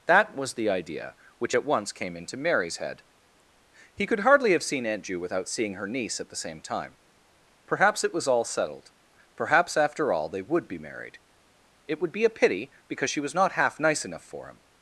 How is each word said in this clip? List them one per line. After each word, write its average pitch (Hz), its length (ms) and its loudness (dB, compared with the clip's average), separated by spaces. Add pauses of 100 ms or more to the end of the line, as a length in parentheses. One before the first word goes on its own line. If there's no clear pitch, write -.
That 196 300 6
was 131 180 -6
the 110 160 0
idea 78 460 -4 (220)
which 120 180 -2
at 123 120 2
once 120 280 0
came 90 240 -8
into 87 200 -12
Mary's 127 400 0
head. - 260 -8 (920)
He 202 120 -4
could 208 140 0
hardly 254 300 6
have 156 120 4
seen 131 220 -4
Aunt 107 200 -2
Ju 90 160 -4
without 92 280 -4
seeing 107 260 -2
her 101 120 -8
niece 110 320 -4
at 92 120 -10
the - 40 -16
same 82 260 -10
time. 82 360 -8 (680)
Perhaps 185 380 2
it 208 100 -2
was 151 140 -2
all 120 160 4
settled. 76 480 -4 (460)
Perhaps, 151 400 2
after 147 340 0
all, 82 180 0
they 98 140 -6
would 147 240 -2
be 87 120 -10
married. 62 400 -14 (680)
It 156 140 -4
would 175 100 -2
be 208 140 0
a 220 40 6
pity, 139 440 2 (160)
because 143 200 -2
she - 120 -2
was 143 160 -4
not 185 180 4
half 143 260 2
nice 156 240 2
enough 85 200 -10
for 67 260 -14
him. 60 120 -20 (200)